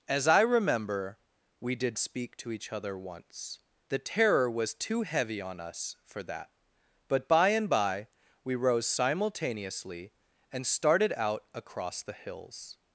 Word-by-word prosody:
"As 140 +1 +1
I 160 - +9
remember, 110 - +1 0.4
we 125 +1 -3
did 125 -3 -2
speak 125 +1 -3
to 120 - -8
each 110 0 -8
other 100 -3 -6
once: 90 -2 -11 0.3
the 135 - -1
terror 205 - +4
was 115 -1 -2
too 225 +1 -2
heavy 125 - -2
on 95 -2 -9
us 85 0 -7
for - - -10
that, - - -9 0.6
but 135 -1 0
by 165 +4 +7
and 215 -1 +1
by 100 +1 +1 0.3
we 130 0 -3
rose 120 -2 +2
simultaneously 120 - -2 0.4
and 130 -1 -6
started 170 +7 +4
out 105 0 -2
across - - -7
the - - -10
hills. - - -13
125 Hz, 150 wpm, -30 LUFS, 105-155 Hz, 0.6 s, I